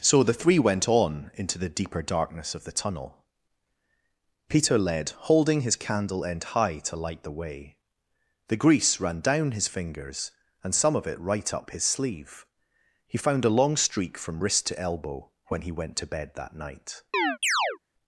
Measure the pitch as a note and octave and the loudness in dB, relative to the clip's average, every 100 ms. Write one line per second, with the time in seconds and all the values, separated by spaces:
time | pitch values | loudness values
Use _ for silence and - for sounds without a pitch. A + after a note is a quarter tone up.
0 | - C#3 A2+ A#2 E3 F3+ A2+ F#2+ G#2 A#2 | 6 6 6 4 4 6 4 4 4 4
1 | F2 D2+ - - F#2+ F2 F2+ - F#2+ E2+ | 4 0 -8 -6 -6 -4 -4 -4 -4 -4
2 | D#2 F2 D#2 E2 - E2+ - - G#2 E2 | -2 0 -2 -4 -10 -10 -6 -4 -4 -4
3 | C2 - _ _ _ _ _ _ _ _ | -10 -14 _ _ _ _ _ _ _ _
4 | _ _ _ _ _ D#3 - A#2+ F#2 D#2+ | _ _ _ _ _ 2 4 4 4 0
5 | D2 - - D#3+ D3+ D3+ A#2+ - - G#2 | -4 -8 4 4 6 2 0 -2 0 -2
6 | G2+ F#2 F2 E2+ - A#2 G#2 D2+ - E2 | 0 -2 -2 -4 -2 0 0 0 -6 -6
7 | E2 E2 - D2+ E2 C#2+ C#2+ _ _ _ | -6 -6 -10 -8 -8 -10 -14 _ _ _
8 | _ _ _ _ - A2 D3+ D3 - - | _ _ _ _ -6 4 6 6 4 0
9 | F2+ E2 C3 D3 D3+ G#2+ - F#2+ E2+ D#2 | -2 0 0 2 0 -2 -4 -4 -6 -8
10 | C#2 C2 - _ _ _ F#2+ - D#3 C#3+ | -10 -10 -12 _ _ _ -4 2 2 2
11 | - - E2+ G#2+ - - - E2+ - - | -2 -6 -2 -2 -2 -6 -8 -4 -4 -2
12 | C3+ E2+ C#2+ - - _ _ _ _ _ | -4 -6 -12 -20 -20 _ _ _ _ _
13 | _ A#2 D3+ C#3 A2+ A2+ C#3+ D3+ - - | _ -2 0 2 4 4 4 2 0 0
14 | F2 - - D#2+ G2 - - - F2+ E2+ | -4 -6 -8 -4 0 0 -2 -4 -4 -4
15 | D2 C#2 - _ _ E2+ F2 E2 E2 - | -6 -10 -14 _ _ -6 -4 -6 -6 -6
16 | D2+ D#2+ D2 - C2+ D#2 D2 C2+ - - | -6 -8 -8 -10 -12 -10 -12 -12 -16 -16
17 | _ - F#5 D#5+ - - F#5+ - _ _ | _ -2 -2 -2 -2 -2 -4 -6 _ _